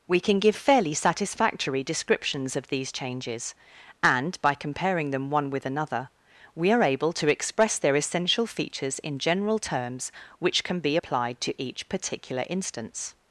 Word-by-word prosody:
We 180 0 +4
can 200 +1 +3
give 215 +1 +5
fairly 250 - +4
satisfactory 175 -3 +1
descriptions 140 -3 -1
of 140 -2 -4
these 135 -1 -3
changes; 125 -3 -6 0.5
and, 140 +9 +4
by 145 -1 +4
comparing 155 +1 -2
them 135 0 -3
one 150 -1 +1
with 135 -1 -5
another, 135 -2 -3 0.4
we 170 +4 +1
are 235 0 +6
able 150 0 +2
to 160 -3 +1
express 220 +8 +3
their 140 - +3
essential 175 +9 +2
features 145 -8 -4
in 145 -4 -7
general 195 +9 +2
terms 125 - -4 0.3
which 180 +2 +2
can 180 -1 -3
be 150 +1 +2
applied 120 -7 -1
to - - -3
each 130 -2 -7
particular 130 -9 -4
instance. 175 -11 -6
150 Hz, 160 wpm, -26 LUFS, 135-180 Hz, 0.5 s, are